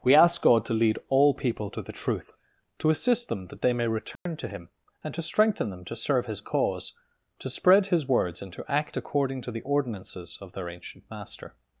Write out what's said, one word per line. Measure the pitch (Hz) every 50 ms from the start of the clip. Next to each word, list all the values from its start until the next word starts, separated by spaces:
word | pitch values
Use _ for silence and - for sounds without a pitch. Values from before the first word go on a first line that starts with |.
| -
We | 123 135
ask | 151 170 170 - -
God | - 135 120 113 107
to | - 117
lead | 110 113 110 110 - _ _
all | 135 135 143 147 135
people | - - 123 110 - 107 101
to | - 113
the | 98 -
Truth, | - - - - 110 92 - - _ _ _ _ _ _ _ _ _ _
to | - 156
assist | 156 151 - 247 240 - - -
them | 113 98 92
that | 90 - -
they | - 127
may | 120 120 117
return | 113 113 110 _ - - - _ 175 165
to | - -
him, | 104 95 90 87 - _ _ _ _ _ _ -
and | 156 -
to | -
strengthen | - - - - 214 220 208 - 131 107
them | 92 90 90
to | - 123
serve | - - - 139 127 117
his | - 104 -
Cause, | - - - 143 127 101 92 92 - - - _ _ _ _ _ _ _ _
to | _ - 131
spread | - - - 185 185 208 190
his | - 180 165 139
Words | 127 127 110 95 90 87 -
and | - 95 -
to | - -
act | - 143 147 156 - -
according | 127 - - - 143 139 131 135 131 123
to | 127
the | 110 113
Ordinances | - 139 143 143 135 123 110 95 98 - - 92 85 - - -
of | 98 92 -
their | 98 90 87
Ancient | 87 87 - - - 95 _ _
Master." | 110 107 101 - - - - - _ _ _ _ _ _